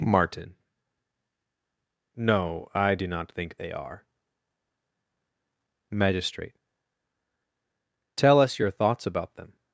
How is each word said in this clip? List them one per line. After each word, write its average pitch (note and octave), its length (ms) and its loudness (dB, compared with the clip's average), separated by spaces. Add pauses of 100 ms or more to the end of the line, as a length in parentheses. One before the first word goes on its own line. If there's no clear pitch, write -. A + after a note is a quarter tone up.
Martin. F#2 540 0 (1600)
"No; F#2+ 580 0
I G2 220 2
do F#2 120 -6
not E2+ 240 -6
think E2+ 280 -10
they F2 120 -10
are." D2 360 -12 (1800)
Magistrate. G2 680 -2 (1600)
"Tell C#3+ 240 6
us C3 180 2
your G2+ 120 0
thoughts G#2+ 360 -2
about F2 280 -6
them." - 260 -20 (140)